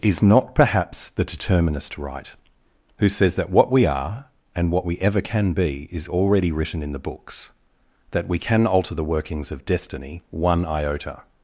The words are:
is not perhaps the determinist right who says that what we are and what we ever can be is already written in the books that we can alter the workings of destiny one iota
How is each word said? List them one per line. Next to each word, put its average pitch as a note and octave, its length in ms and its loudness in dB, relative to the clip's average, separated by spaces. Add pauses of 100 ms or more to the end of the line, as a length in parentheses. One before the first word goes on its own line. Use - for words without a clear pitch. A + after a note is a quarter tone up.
is G2+ 220 2
not A2 320 6
perhaps - 540 0
the - 140 -4
determinist E2 720 0
right C#2 400 -12 (640)
who G#2 100 2
says F#2+ 280 2
that F2+ 160 -2
what F2+ 200 4
we B2+ 140 4
are D#2 400 -4 (300)
and F2 160 0
what F2 160 0
we F2 140 -4
ever G2 200 2
can G2+ 320 0
be D2+ 400 -2
is D2+ 160 -6
already F#2 460 2
written D#2 280 -4
in D2 120 -6
the C2+ 60 -6
books - 520 -10 (600)
that F#2+ 140 -2
we F2+ 140 -2
can A2 260 2
alter F#2 300 0
the D#2+ 80 -2
workings D#2 480 -4
of C2+ 140 -10
destiny D#2 640 -6
one F2 340 0
iota D2 600 -4 (200)